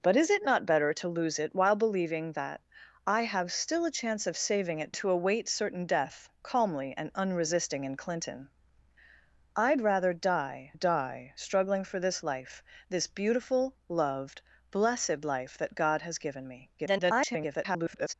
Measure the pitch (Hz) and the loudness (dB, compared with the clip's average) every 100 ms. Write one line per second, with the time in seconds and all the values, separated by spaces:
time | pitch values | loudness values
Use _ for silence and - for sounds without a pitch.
0 | 175 220 330 403 277 233 107 156 147 156 | 6 4 4 2 4 2 4 4 4 0
1 | 180 170 165 151 151 180 190 208 226 196 | -4 -2 -2 -2 -2 4 4 4 2 2
2 | 165 160 160 151 143 147 _ - - _ | 0 -2 -4 -6 -6 -10 _ -20 -20 _
3 | - 220 226 196 180 - - 330 339 - | 0 0 0 -2 -2 -4 -2 0 0 -2
4 | 226 214 190 160 - 202 180 156 151 - | -4 -2 -4 -4 0 0 0 -4 -6 -4
5 | 196 180 185 226 190 - 208 180 175 165 | 0 2 2 0 -2 -4 -4 -4 0 2
6 | 135 - - _ - 254 214 147 135 - | 2 -6 -20 _ -2 2 2 0 -6 -6
7 | 156 - 190 180 160 170 - 143 135 135 | -8 -2 0 0 2 0 0 -4 -6 -6
8 | - 170 - 131 135 _ _ _ _ _ | -6 -6 -6 -10 -14 _ _ _ _ _
9 | - - _ _ _ - 240 302 214 196 | -20 -20 _ _ _ 0 4 4 4 4
10 | 180 175 190 175 139 135 135 160 175 165 | 2 2 2 2 0 -8 -14 0 2 2
11 | 131 127 127 - - 196 190 196 190 190 | 0 -6 -14 -14 0 0 2 0 -2 -2
12 | 185 180 156 131 127 - - - _ 180 | -2 -2 -4 -4 -6 -20 -20 -20 _ -4
13 | - - 208 240 - 254 262 _ _ 170 | -4 -2 0 0 2 0 0 _ _ 0
14 | 143 135 139 - _ _ _ 196 220 247 | 0 0 -8 -14 _ _ _ 0 2 2
15 | - 151 151 135 127 - 139 - 156 156 | -2 -2 -2 -4 -4 -6 -6 0 2 2
16 | 170 160 151 135 131 123 127 _ 151 196 | -2 -6 -6 -8 -12 -16 -20 _ 0 2
17 | 180 233 294 165 151 160 - 175 165 - | 4 2 0 -2 -2 -4 -2 -2 -2 -4
18 | 151 | -6